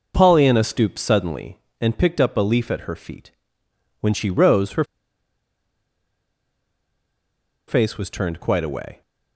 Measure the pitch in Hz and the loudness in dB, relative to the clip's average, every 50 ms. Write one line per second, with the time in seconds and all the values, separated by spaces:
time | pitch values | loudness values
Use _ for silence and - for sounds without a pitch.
0 | _ _ - - 185 180 175 156 143 135 123 113 110 - - - 113 98 - - | _ _ 2 4 6 6 6 6 6 4 4 2 2 0 0 0 0 0 -2 -8
1 | - - 113 101 92 85 76 60 50 58 - _ _ _ _ _ 117 113 117 - | -2 0 0 0 0 -4 -8 -8 -12 -14 -18 _ _ _ _ _ -4 -4 0 0
2 | 180 170 175 - 135 117 - 113 101 104 117 123 117 - 92 - - - 85 - | -2 0 2 0 -2 0 0 -2 0 0 0 -2 -2 -4 -8 -8 -6 -10 -12 -10
3 | - - - - _ - _ _ _ _ _ _ _ _ _ _ _ _ _ _ | -12 -16 -16 -16 _ -20 _ _ _ _ _ _ _ _ _ _ _ _ _ _
4 | - 107 104 - - 98 90 120 180 175 120 98 98 98 - - 147 _ _ _ | -2 -2 -2 0 -2 -4 0 2 4 4 4 2 0 -2 -4 -6 -6 _ _ _
5 | _ _ _ _ _ _ _ _ _ _ _ _ _ _ _ _ _ _ _ _ | _ _ _ _ _ _ _ _ _ _ _ _ _ _ _ _ _ _ _ _
6 | _ _ _ _ _ _ _ _ _ _ _ _ _ _ _ _ _ _ _ _ | _ _ _ _ _ _ _ _ _ _ _ _ _ _ _ _ _ _ _ _
7 | _ _ _ _ _ _ _ _ _ _ _ _ _ _ - 131 113 107 - - | _ _ _ _ _ _ _ _ _ _ _ _ _ _ 0 0 0 0 -4 -8
8 | 98 - - - 101 87 82 80 - - 101 87 80 76 67 60 - - - _ | -10 -10 -6 -6 -6 -6 -6 -6 -4 -4 -2 -2 -2 -4 -8 -8 -10 -12 -18 _
9 | _ _ _ _ _ _ _ | _ _ _ _ _ _ _